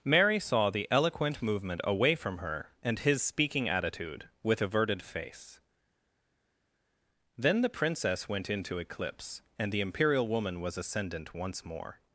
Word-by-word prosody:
Mary 195 +9 +7
saw 110 - +2
the 105 -1 -2
eloquent 150 0 +2
movement 100 -5 -2
away 100 +10 +4
from 95 - -6
her 80 -3 -6
and 115 -1 -1
his 145 -3 +3
speaking 140 -2 +2
attitude, 95 -1 -3
with 110 0 +2
averted 105 0 +1
face; - - -10 1.8
then 145 - +4
the 250 - +3
princess 155 - -1
went 100 -3 -4
into 95 -3 -3
eclipse, 85 - -8 0.2
and 105 -3 -1
the 105 0 +1
imperial 130 +6 +2
woman 105 -6 -2
was 90 +1 -5
ascendant 85 -4 -5
once 90 +2 -6
more. 80 -1 -11
105 Hz, 145 wpm, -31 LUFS, 95-145 Hz, 1.8 s, Mary